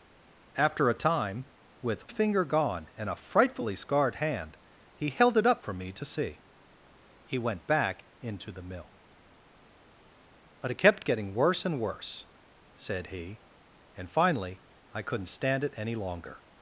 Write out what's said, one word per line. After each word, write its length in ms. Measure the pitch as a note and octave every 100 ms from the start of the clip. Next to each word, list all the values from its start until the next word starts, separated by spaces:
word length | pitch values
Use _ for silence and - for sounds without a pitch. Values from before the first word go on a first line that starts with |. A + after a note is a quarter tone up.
| _ - - - - -
After 300 | D3+ - C3
a 60 |
time, 580 | A2+ D#3 E3 G#2 G#2+ C3 - - -
with 300 | A#2+ G#2 -
finger 380 | - G#3+ G3+
gone 420 | D#3 D#3 C#3 F2 D#2
and 140 | - G#2
a 60 |
frightfully 600 | F2 - - B3 - A#2
scarred 400 | F#2+ - C#3+ C3+
hand 420 | - D#3 A#2 D#2 - - - -
he 140 | - D3
held 280 | - B3 A3
it 80 |
up 180 | F#3+ -
for 100 | -
me 180 | F2+ F#2
to 120 | F#2+
see 360 | C#3 - G#2+ D2 - - - - - - - -
he 120 | - C3
went 280 | A#2 F#2+ -
back 380 | D3+ G#2 F#2 - -
into 300 | A#2+ G2+ -
the 100 | F#2+
mill. 320 | F2+ F2+ - - - - - - - - - - - - - - - - - -
"But 100 | B2
it 40 |
kept 300 | A#2+ F#3+ -
getting 280 | - A2+ G2+
worse 320 | G2 D#3 F#3
and 140 | F#3 C#3+
worse," 480 | G#2+ - - - - - - - -
said 320 | - - F#2+ E2+
he, 340 | F#2 E2+ G#2+ - - - - - -
"and 120 | F2+
finally 520 | D#3 F3+ C#3 F#2 F#2 - - -
I 80 | G#2+
couldn't 240 | G#2 A#2 F#2
stand 360 | - C3 C3+
it 100 | C#3+
any 200 | - A2
longer." 480 | A2+ F#2+ F2 C#2 - - -